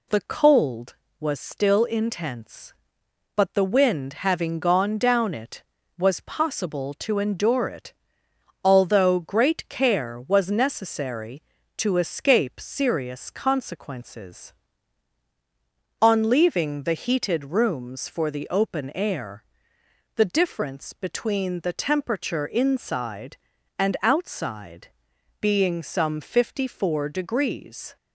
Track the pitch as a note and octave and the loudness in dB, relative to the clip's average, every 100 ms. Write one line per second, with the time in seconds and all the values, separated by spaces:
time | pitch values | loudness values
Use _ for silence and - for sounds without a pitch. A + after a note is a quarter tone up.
0 | _ G#3 - - D4+ C#4 C#3+ A#2 A#2+ _ | _ -2 -2 4 6 8 4 -4 -12 _
1 | _ _ D3+ C#3+ - - G3+ G3+ A#3 A3+ | _ _ -4 -4 -8 0 2 4 2 0
2 | A3+ - D#3+ A#2+ A2+ - - _ _ _ | -2 -4 -8 -8 -12 -20 -20 _ _ _
3 | _ _ _ - G3 - F#3+ B3 C4+ D#3+ | _ _ _ 0 0 0 2 4 4 2
4 | C3 - G3 F3 E3 E3 F3 F3+ G#3 G#3+ | -6 -4 -2 0 0 0 2 2 2 0
5 | A#3+ A#3+ A3 C3 A2+ - _ _ _ - | 2 2 0 -4 -10 -18 _ _ _ 0
6 | F#3+ F#3 - - D#4 - E3 C#3+ C3+ D3+ | 0 0 -8 -2 -2 -2 -6 -4 -6 -6
7 | - G3+ G#3 F3+ G#3+ B3+ D#3+ F2 - _ | -4 -2 -2 2 2 2 -2 -6 -16 _
8 | _ _ _ _ _ _ F#3+ F#3+ F3+ G3+ | _ _ _ _ _ _ 6 6 6 4
9 | F#3 F3+ E3 G#3 C#4 D#4+ - - B3+ F#3 | 4 2 0 2 2 0 -8 0 2 2
10 | A#2+ A#2+ C3+ G3 F3+ G#3 C4+ - F#3+ - | -2 -10 2 2 4 0 0 -2 -10 -6
11 | C3+ A#2 A2 C3 _ _ _ - G#3+ F3+ | -4 -4 -8 -12 _ _ _ -4 0 2
12 | E3+ - - A#3+ C3 - - - C#4 E3 | 0 -2 4 4 4 -6 -14 -2 0 0
13 | B2 B2+ - - C4+ C4+ - - - B2+ | -4 -10 -14 -4 0 0 -2 -12 -10 -10
14 | - A#2 F#2 - - _ _ _ _ _ | -10 -14 -14 -16 -20 _ _ _ _ _
15 | _ _ _ _ _ _ _ _ _ _ | _ _ _ _ _ _ _ _ _ _
16 | A3+ A3 A3 C4+ E4+ F#3 D3+ C#3+ C#3 E3 | 4 4 4 4 4 2 -2 -2 -2 -2
17 | - B3+ - E3 C#3 F3+ A#3+ C#3+ B2 C3 | 0 -2 0 -2 -2 0 0 -2 -6 -10
18 | - - D#3 C#3+ - F#3+ A3 E3 C3 D#3+ | -8 -4 -2 -4 -2 -2 0 -2 -6 -4
19 | G#3 D#3+ G#2+ G2+ _ _ _ _ _ _ | -4 -4 -6 -14 _ _ _ _ _ _
20 | _ - G#3 D4 F4 - C#3+ C#3 - - | _ 0 2 2 0 -2 -6 -6 -16 -10
21 | F3+ - A3+ G3+ F#3 F3 F3+ - - D4 | -8 -4 -2 -2 -2 -2 -4 -4 -2 -2
22 | - G#3 - D#3+ D3 A3 C4+ C4 - C3+ | 0 -4 -4 -4 -2 0 0 0 -2 -6
23 | A#2 G#2 B2 - _ _ _ - G3 F#3+ | -6 -8 -12 -16 _ _ _ -2 -2 2
24 | G#3+ D#4 - - C3+ G#2+ F#2 E2+ - _ | 2 0 -2 -8 -8 -8 -14 -16 -20 _
25 | _ _ _ _ G#3 G3+ F#3+ E3+ D3+ - | _ _ _ _ 0 2 2 0 -4 -2
26 | D#3 D3+ - A#3+ A#3+ - C4 - F#3 D#3 | 0 -2 0 0 0 -4 -6 -2 -2 0
27 | D3 F3+ F3 A#3+ C#4 B2+ - A2+ - - | -2 -4 -4 -2 -2 -4 -10 -16 -18 -20
28 | _ | _